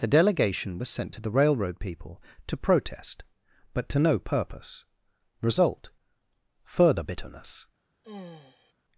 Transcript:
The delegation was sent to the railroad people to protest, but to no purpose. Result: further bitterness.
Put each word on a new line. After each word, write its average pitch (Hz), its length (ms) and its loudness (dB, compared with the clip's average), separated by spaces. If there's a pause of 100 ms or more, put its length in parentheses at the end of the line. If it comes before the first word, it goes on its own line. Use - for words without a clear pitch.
The 120 60 -2
delegation 117 720 2
was 120 100 0
sent - 240 0
to 110 100 -12
the 110 80 -6
railroad 117 520 2
people 87 420 -10 (240)
to 143 100 -4
protest, - 680 -2 (480)
but - 160 -4
to 139 100 2
no 151 180 4
purpose. - 680 -6 (560)
Result: 123 500 2 (720)
further 143 400 4
bitterness. - 680 -8 (1300)